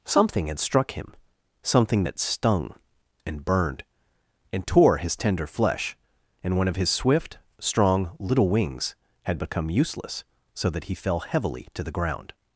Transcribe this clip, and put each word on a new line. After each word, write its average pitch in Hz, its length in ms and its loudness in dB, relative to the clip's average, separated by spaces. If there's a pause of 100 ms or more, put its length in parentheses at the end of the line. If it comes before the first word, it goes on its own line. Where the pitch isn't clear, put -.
Something 196 420 2
had 76 120 -6
struck - 320 0
him, - 240 -12 (480)
something 113 400 4
that - 180 -2
stung, 92 560 0 (500)
and 73 200 -8
burned 87 380 0 (680)
and - 140 -4
tore 147 320 6
his 82 180 -4
tender 87 320 0
flesh, - 480 -2 (480)
and 92 140 0
one 92 120 2
of 85 80 -4
his 92 120 0
swift, - 500 0 (200)
strong, 95 600 2
little 98 300 2
wings 87 460 -2 (280)
had 85 160 -2
become 82 300 -4
useless, - 540 -2 (320)
so - 140 -2
that 80 160 -4
he 95 100 -4
fell 85 260 -2
heavily 80 520 -4
to 90 100 -8
the 85 80 -6
ground. 82 420 -4 (240)